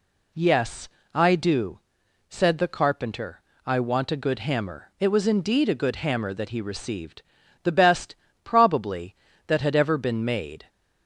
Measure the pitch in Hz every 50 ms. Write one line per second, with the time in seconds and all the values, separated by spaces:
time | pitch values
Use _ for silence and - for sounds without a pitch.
0 | _ _ _ _ _ _ _ 160 170 175 156 127 117 - - - - - _ _
1 | _ _ - 147 170 180 185 165 139 175 156 127 107 90 82 _ _ _ _ _
2 | _ _ _ _ _ _ - - 190 170 165 151 180 165 - - 156 143 139 _
3 | 127 113 104 - 113 87 87 _ _ _ _ _ _ 131 131 127 123 117 123 131
4 | 135 - 160 139 - 139 131 - - 147 143 117 104 92 80 73 - _ _ _
5 | 190 196 202 214 185 220 214 202 160 208 226 277 302 233 156 120 143 131 120 -
6 | - 156 127 117 107 98 98 101 107 - 117 117 101 101 98 - - - 110 92
7 | 82 76 _ - _ _ _ _ _ _ _ _ _ 180 160 185 185 175 175 -
8 | - _ - _ _ _ _ _ _ - - 226 233 214 160 127 101 104 95 87
9 | 87 95 _ _ _ _ _ _ _ - 156 147 131 147 139 147 147 147 160 143
10 | 120 127 117 113 113 120 120 107 82 73 76 76 - _ _ _ _ _ _ _
11 | _